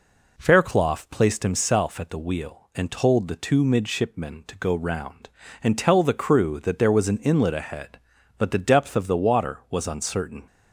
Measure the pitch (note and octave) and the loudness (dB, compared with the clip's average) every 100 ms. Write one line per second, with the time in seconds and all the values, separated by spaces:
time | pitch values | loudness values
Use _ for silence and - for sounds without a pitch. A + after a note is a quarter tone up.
0 | _ _ _ - - F3+ F3+ G#2+ E2 D2+ | _ _ _ -4 4 4 4 0 0 -2
1 | - - G#2+ - G2+ F2+ - A2+ E2 - | -10 0 0 2 -4 -2 0 0 0 -8
2 | E2+ D#2+ E2 F2+ C#2+ - _ - F#2 - | -10 -8 -4 -6 -6 -14 _ -8 -8 0
3 | B2+ B2 F2 E2+ - C#3+ C#3 A#2+ G#2 - | 2 2 -2 -10 -2 0 2 2 0 -4
4 | A#2+ - D#2 D2+ - - F#2+ F2 E2+ E2 | -4 -6 -12 -12 -18 -6 -2 -2 -2 -4
5 | C#2 - - _ - - A2+ A2 - F#3 | -8 -16 -20 _ -20 -4 -2 2 4 4
6 | D3+ - - C#3+ E2 D2 F#2 F2+ A2 G#2+ | 4 -2 2 2 2 -2 -4 0 2 2
7 | G2 G2+ C#3 D#3+ F#2+ D2+ - C#2+ - - | 2 0 0 2 2 -2 -8 -12 -14 -20
8 | _ _ _ _ G2 G2 F#2 C#3 - A2 | _ _ _ _ -2 -2 4 2 2 -6
9 | F#2 F2 G2+ A#2+ D#2 C#2 _ F2 F2 D2+ | -2 0 2 2 0 -10 _ -6 -6 -8
10 | - G2 E2+ C#2 - _ _ | -6 -4 -6 -10 -18 _ _